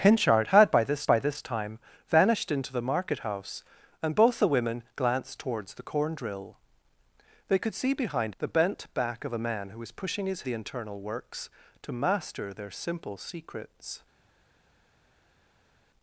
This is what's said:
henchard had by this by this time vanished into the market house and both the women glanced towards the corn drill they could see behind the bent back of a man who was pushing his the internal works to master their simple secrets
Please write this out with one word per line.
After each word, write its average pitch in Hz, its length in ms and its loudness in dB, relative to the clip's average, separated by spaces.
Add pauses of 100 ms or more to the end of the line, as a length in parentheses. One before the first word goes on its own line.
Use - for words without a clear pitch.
henchard 151 460 6
had 202 240 8
by 120 120 6
this 135 240 -2
by 120 120 6
this 139 220 -2
time 110 380 -6 (320)
vanished 190 420 4
into 139 180 -2
the 127 120 -2
market 139 380 -2
house 101 420 -8 (400)
and 156 120 -2
both 226 240 6
the 208 100 4
women 120 340 2 (140)
glanced 127 420 -2
towards 110 380 -6
the - 60 -14
corn 151 320 -2
drill 98 420 -8 (920)
they 190 100 2
could 185 160 -2
see 269 200 0
behind 131 440 -2
the - 100 -4
bent 170 460 2
back 120 300 -4
of 120 100 -4
a 113 80 -4
man 107 280 -4
who 110 100 -12
was 117 100 -10
pushing 190 380 -6
his 190 160 -6
the 123 120 -4
internal 107 480 -8
works - 480 -10 (320)
to - 100 -10
master 123 600 -2
their 104 160 -10
simple 165 480 -6
secrets - 800 -12 (2000)